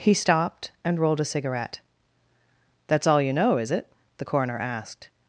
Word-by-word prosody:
He 210 -1 +6
stopped 170 -2 +1
and 170 0 0
rolled 155 -1 +2
a - - 0
cigarette. 130 -5 -4 1.1
"That's 155 -1 +2
all 150 -2 +6
you 135 -1 0
know, 150 -4 +3
is 115 - -4
it?" - - -3 0.2
the - - -7
coroner 130 -4 -1
asked. 120 -3 -7
150 Hz, 170 wpm, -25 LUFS, 125-160 Hz, 1.1 s, He